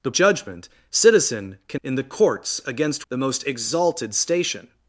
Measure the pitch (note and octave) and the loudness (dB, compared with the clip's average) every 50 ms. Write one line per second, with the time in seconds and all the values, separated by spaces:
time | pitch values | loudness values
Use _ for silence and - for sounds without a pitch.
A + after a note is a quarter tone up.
0 | - C3+ A#2 - F3+ G3+ F#3+ - - G2+ F2+ F2 - - _ _ _ _ - - | -6 -2 2 4 4 4 4 2 -6 -14 -16 -16 -18 -20 _ _ _ _ -2 6
1 | - A3+ A3+ F#3 - - B2 G#2+ G2 F#2+ F#2+ - _ - - C#3+ - C#3 C3 C3 | 6 6 6 6 4 2 -4 -6 -8 -10 -12 -16 _ -10 -10 -8 -6 -4 -4 -4
2 | C3+ - - - G#3+ E3 A2 F#2+ - - - - - C#3 B2 A#2 D3+ D3+ C#3+ - | -4 -6 2 2 4 4 4 0 -6 -8 -10 -8 -8 -8 -4 -2 -2 -2 -2 -6
3 | - _ B2+ B2+ C3+ C3+ B2+ - - C#3+ C3 A#2 A#2 G#2+ D3+ E3 F3+ E3+ - - | -8 _ -6 -4 -2 -2 -4 -4 -4 -6 -6 -6 -6 -4 0 2 2 2 0 -2
4 | B2 A2 G#2+ - - - E3+ F3 E3+ - - F#2 F2 _ _ _ _ | -8 -4 -4 -4 0 0 0 0 0 -4 -6 -8 -12 _ _ _ _